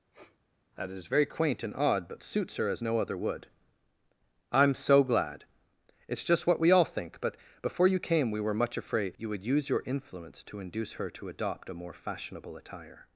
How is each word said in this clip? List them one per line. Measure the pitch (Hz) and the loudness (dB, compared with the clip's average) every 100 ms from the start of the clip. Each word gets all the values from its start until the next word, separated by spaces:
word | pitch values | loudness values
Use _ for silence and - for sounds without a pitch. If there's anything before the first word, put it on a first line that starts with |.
| _ - - _ _ _ _ - | _ -20 -20 _ _ _ _ -10
"That | 92 | -8
is | 95 85 | -8 -2
very | 139 147 | 0 0
quaint | - 160 120 | 0 0 0
and | 107 | -4
odd, | 104 143 101 87 | 0 2 2 -2
but | - | -12
suits | - 214 180 - | -4 -4 -2 -2
her | 107 | -2
as | 92 | 0
no | 117 113 | 0 0
other | 101 95 | 0 -2
would." | 104 78 - _ _ _ _ _ _ _ _ _ _ | -2 -4 -10 _ _ _ _ _ _ _ _ _ _
"I'm | 131 143 | 4 4
so | 131 - 143 | 2 6 6
glad! | 131 110 78 71 - _ _ _ _ _ - | 8 2 2 -8 -18 _ _ _ _ _ -8
It's | 120 | -6
just | - 170 - | 2 2 4
what | 165 | 4
we | 165 | 6
all | 185 | 6
think, | 160 - 85 - | 4 -2 -8 -4
but | 117 - - - | -6 -6 -20 -6
before | 120 - 185 | -6 2 4
you | 185 | 4
came | - 160 123 | 2 2 2
we | 107 | 0
were | 107 | 0
much | 107 117 - | 0 0 -2
afraid | - 113 98 - | -2 -2 -2 -4
you | 110 | -6
would | 104 | -4
use | 104 143 139 | 0 0 2
your | 123 | -2
influence | - 135 - 90 82 - | 0 -6 -6 -12 -12 -14
to | - 104 | -12 -8
induce | 92 107 110 | -6 -4 -6
her | - 95 | -6 -8
to | - 95 | -6 -12
adopt | 87 104 87 - | -4 -4 -4 -8
a | |
more | 87 87 | -8 -10
fashionable | - - 92 - 87 87 80 | -10 -10 -8 -10 -10 -10 -12
attire." | - 90 80 - - | -12 -14 -14 -20 -20